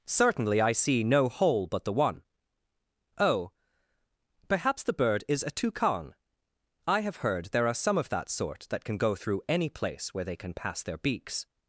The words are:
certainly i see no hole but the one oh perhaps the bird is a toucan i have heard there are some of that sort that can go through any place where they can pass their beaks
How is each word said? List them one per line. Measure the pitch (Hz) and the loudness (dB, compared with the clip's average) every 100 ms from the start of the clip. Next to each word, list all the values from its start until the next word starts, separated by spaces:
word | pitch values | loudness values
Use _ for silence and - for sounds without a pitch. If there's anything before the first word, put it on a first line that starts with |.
certainly | - - 247 202 107 104 | -4 2 4 4 2 4
i | 110 | 4
see | 117 - 127 | 2 2 2
no | 110 143 127 | 4 4 2
hole | - 185 113 90 | 2 2 2 0
but | 95 | -4
the | - | -2
one | 107 143 73 _ _ _ _ _ _ _ _ _ - | 2 0 0 _ _ _ _ _ _ _ _ _ 0
oh | 196 110 87 _ _ _ _ _ _ _ _ _ _ | 2 2 -2 _ _ _ _ _ _ _ _ _ _
perhaps | 190 247 277 | 0 0 -2
the | - | -4
bird | 160 120 104 - | 2 2 2 0
is | 143 | -2
a | 147 | -2
toucan | - 233 - 214 95 80 - _ _ _ _ _ _ | -4 -4 0 0 0 -6 -18 _ _ _ _ _ _
i | - 202 | -2 0
have | 208 - | -2 -2
heard | 113 90 | 0 0
there | 85 120 120 | 0 0 2
are | |
some | 117 - 104 | 0 0 0
of | - | 0
that | 90 - | -4 -4
sort | - 87 - - | -4 -4 -6 -8
that | - | -6
can | - 104 | -4 -2
go | 113 | 0
through | 98 - 98 - | 0 -2 -2 0
any | 170 160 | -2 -2
place | - 98 71 - | -2 -6 -4 -8
where | 95 | -6
they | 90 87 | -6 -6
can | 90 85 | -8 -8
pass | 101 - | -8 -6
their | - 80 | -8 -4
beaks | 143 110 - - - _ | -2 -4 -6 -10 -12 _